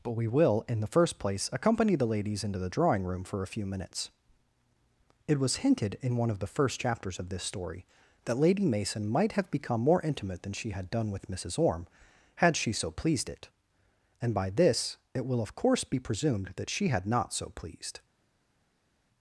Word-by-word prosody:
But 120 - -4
we 115 0 -2
will 110 -3 +4
in 120 -3 -2
the 105 - -2
first 170 +6 +3
place 100 0 -2
accompany 220 -3 +4
the 125 -7 +2
ladies 105 -2 -2
into 100 -3 -4
the 90 0 -4
drawing 120 - +3
room 90 0 -5
for 100 0 -5
a 95 - -9
few 110 -3 -5
minutes. 95 0 -5 1.2
It 150 -2 +3
was 130 -1 +2
hinted 270 -1 +2
in 125 -2 -1
one 120 0 +1
of 105 -3 -3
the 100 - -4
first 135 +1 0
chapters 100 -6 -3
of 90 -1 -8
this 95 -2 -6
story - - -6 0.4
that 120 0 -1
Lady 185 +6 +5
Mason 105 - 0
might 200 - +2
have 200 -1 -1
become 120 -6 -1
more 165 +8 +5
intimate 105 - -5
than 100 0 -7
she 115 +1 -5
had 95 -2 -8
done 115 -3 -2
with 95 - -10
Missus 90 -1 -6
Orme, 85 +1 +2 0.5
had - - +6
she - - +1
so - - -1
pleased - - -1
it; - - -14 0.7
and 120 -1 0
by 95 -1 -1
this 95 - +3 0.2
it 130 +1 -3
will 125 -3 0
of 105 - -7
course 250 0 +3
be 135 - -2
presumed 110 -5 -2
that - - -7
she 205 - +1
had 95 - 0
not 120 +3 0
so - - -3
pleased. - - -11
115 Hz, 205 wpm, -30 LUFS, 100-145 Hz, 1.2 s, had